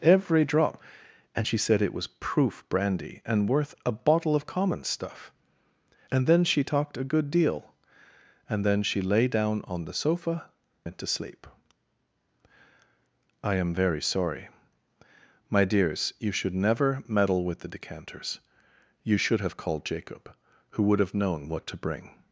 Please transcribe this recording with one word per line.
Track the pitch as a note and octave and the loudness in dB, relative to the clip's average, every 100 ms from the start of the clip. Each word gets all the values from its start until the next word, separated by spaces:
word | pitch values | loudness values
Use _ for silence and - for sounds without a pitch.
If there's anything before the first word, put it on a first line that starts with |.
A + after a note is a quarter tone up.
"Every | D3+ F#3+ F#3+ D#3+ | 8 6 6 2
drop! | D3 D3+ D3+ - - - - - _ | 4 2 0 -2 -20 -20 -20 -20 _
And | - | -4
she | A2 A2 | -2 -2
said | - G#2 | 2 2
it | G2+ | 2
was | F2+ F2+ | -2 -10
proof | _ - - B2+ - _ | _ -4 0 0 -2 _
brandy, | F#2 G2+ F2+ D2 - | 0 0 -2 -6 -12
and | - G#2+ G2+ | -2 0 2
worth | C#3 C#3+ - | 0 -2 -4
a | - | -6
bottle | A2 - E3 E3 | 0 2 2 2
of | D3 - | 0 -2
common | F3+ G3 F2+ | -2 -2 -2
stuff! | - - F#2 - - _ _ _ _ _ _ _ _ | -6 -8 -8 -10 -20 _ _ _ _ _ _ _ _
And | C3+ | 0
then | C3 E3+ | 4 4
she | F3 D3 | 4 0
talked | C3+ D3 D3 - | 2 0 -2 -6
a | |
good | C3+ D#3 D3 | -2 0 2
deal, | E3+ D3+ D2+ - _ _ _ - - _ _ - | 2 2 0 -8 _ _ _ -20 -20 _ _ -4
and | G#2 | 0
then | G2+ G2+ | 2 2
she | G#2 G2+ | 0 -2
lay | F#2+ G#2 B2 | 2 2 2
down | A2 G#2+ G#2+ | 0 0 -2
on | - F2 | -4 -6
the | E2 | -6
sofa, | - D3+ F3 - E3 - _ _ _ | -4 -2 -2 -2 -6 -8 _ _ _
went | - - | -14 -10
to | - | -8
sleep." | - D#2 - - _ _ _ _ _ _ _ _ _ _ _ _ _ _ _ _ _ _ _ | -6 -8 -12 -20 _ _ _ _ _ _ _ _ _ _ _ _ _ _ _ _ _ _ _
"I | G#2 | -2
am | F#2+ F2 | 0 0
very | E2+ F#2 D2+ | 2 2 0
sorry. | - F#2+ F2 C#2+ - _ _ _ _ _ - _ _ _ _ | -2 -2 -2 -4 -12 _ _ _ _ _ -20 _ _ _ _
My | G#2 | 2
dears, | F#2+ G#2 F2 D#2 - - | 4 4 2 0 -8 -4
you | G#2+ | -4
should | - F#2+ | -2 -4
never | F#2 G2+ A#2 C#3 C3+ - | 0 0 2 0 -2 -2
meddle | G#2 G2 F#2 | 0 2 2
with | F2+ E2+ | 0 -6
the | E2+ | -10
decanters. | E2+ - D#2+ D#2 - - - _ _ _ _ _ _ | -14 -14 -14 -14 -14 -12 -12 _ _ _ _ _ _
You | A2 G#2 | 0 2
should | - A2 | 2 0
have | F#2+ - | 0 -4
called | - D#2 | -4 -4
Jacob, | - E2 - - - - _ _ _ | -4 -8 -8 -18 -18 -20 _ _ _
who | - | 0
would | G#2 G2+ | 2 4
have | F#2 | 2
known | G2+ G2+ D#2+ D2 | 0 0 -2 -4
what | D#2+ - | -8 -8
to | F2+ | -6
bring." | E2 C#2+ - - _ | -6 -6 -12 -20 _